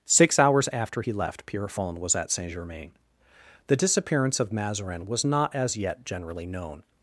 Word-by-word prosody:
Six 165 +2 +7
hours 140 -1 +6
after 120 0 -4
he 120 0 -3
left 105 - -6
Pierrefonds 100 -4 -6
was 90 -1 +3
at - - -4
Saint 85 -2 -2
Germain. 85 -3 -12 0.7
The 140 - +4
disappearance 155 -8 +2
of 110 -4 -2
Mazarin 100 -5 -5
was 115 +4 -1
not 145 0 +1
as 125 -4 -1
yet 105 +4 -5
generally 85 -2 -9
known. 90 -5 -10
105 Hz, 170 wpm, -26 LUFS, 90-135 Hz, 0.7 s, Six